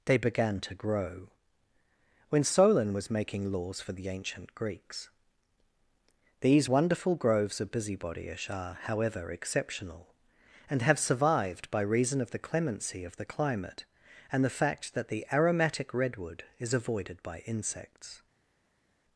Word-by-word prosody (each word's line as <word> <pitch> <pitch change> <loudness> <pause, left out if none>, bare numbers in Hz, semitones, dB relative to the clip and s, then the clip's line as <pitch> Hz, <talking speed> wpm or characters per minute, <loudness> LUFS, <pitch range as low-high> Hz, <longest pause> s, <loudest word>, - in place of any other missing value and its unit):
They 135 - +6
began 115 -4 +1
to 95 - -7
grow 95 -2 -3 1.0
when 150 -1 +5
Solon 185 - +6
was 100 +1 -4
making 100 -2 -2
laws 95 0 -4
for - - -8
the 95 0 -9
ancient 95 0 -7
Greeks. - - -7 1.3
These 135 +1 +6
wonderful 170 +7 +3
groves 110 - +2
of 105 -3 -4
Busybodyish 100 -6 -6
are, 95 -2 -7
however, 110 -5 -2
exceptional, 85 - -5 0.6
and 135 -5 0
have 155 +2 +6
survived 145 - +2
by 105 - 0
reason 125 +6 +2
of 120 - -3
the - - -6
clemency 115 - -3
of 90 +1 -12
the 105 - -8
climate 135 - -3 0.5
and 135 0 +3
the 130 - +1
fact - - -1
that - - -4
the 110 0 -4
aromatic 160 -4 +3
redwood 110 -10 -3
is 125 +1 -1
avoided 105 -8 -3
by 85 -2 -9
insects. 110 0 -7
110 Hz, 135 wpm, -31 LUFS, 95-135 Hz, 1.3 s, They